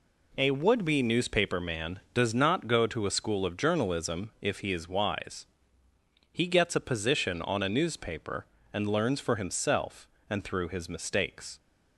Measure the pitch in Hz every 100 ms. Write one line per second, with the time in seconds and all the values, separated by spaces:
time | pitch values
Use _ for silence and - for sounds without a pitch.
0 | _ _ _ - 139 139 175 247 160 147
1 | 120 117 - 110 98 90 87 80 82 95
2 | _ - 120 117 147 185 113 120 113 117
3 | 101 - - 104 92 87 151 175 101 85
4 | 82 85 113 _ 101 95 101 87 80 92
5 | 101 80 - - - _ _ _ _ _
6 | _ _ _ - 175 175 170 156 - 117
7 | 107 151 - 85 82 98 98 113 170 -
8 | - 78 - 69 - _ _ 104 104 104
9 | 113 139 - 110 90 - - 117 - -
10 | - _ _ 101 - 95 85 92 82 85
11 | - 104 87 - - - _ _ _